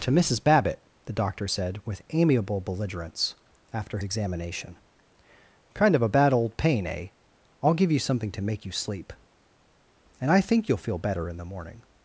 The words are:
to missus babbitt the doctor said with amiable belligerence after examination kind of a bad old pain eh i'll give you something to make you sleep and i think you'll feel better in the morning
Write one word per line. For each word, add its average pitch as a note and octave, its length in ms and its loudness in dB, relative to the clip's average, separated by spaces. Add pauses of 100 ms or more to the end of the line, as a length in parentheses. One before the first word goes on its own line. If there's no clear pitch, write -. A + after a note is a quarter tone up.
to - 80 -4
missus C3+ 300 2
babbitt B2+ 420 4 (240)
the - 80 -8
doctor G2+ 340 -2
said G2 400 -4
with G#2 180 -8 (100)
amiable A#2+ 480 2
belligerence F#2 760 -6 (380)
after A2 300 -6
examination F#2 720 -4 (1000)
kind G3+ 200 4
of A#2+ 80 4
a A2+ 60 2
bad C#3 240 4
old A#2 240 0
pain B2+ 280 2
eh E2+ 260 -8 (520)
i'll E3 100 4
give E3+ 200 2
you C#3 80 2
something A2 320 -2
to - 80 -8
make G#2 240 -4
you F#2 80 -10
sleep - 400 -8 (1080)
and C3+ 120 2
i F#3+ 100 6
think A3+ 260 2
you'll - 180 0
feel G2 120 -2
better F2 320 -2
in E2+ 80 -8
the F2 80 -10
morning F2+ 380 -12 (200)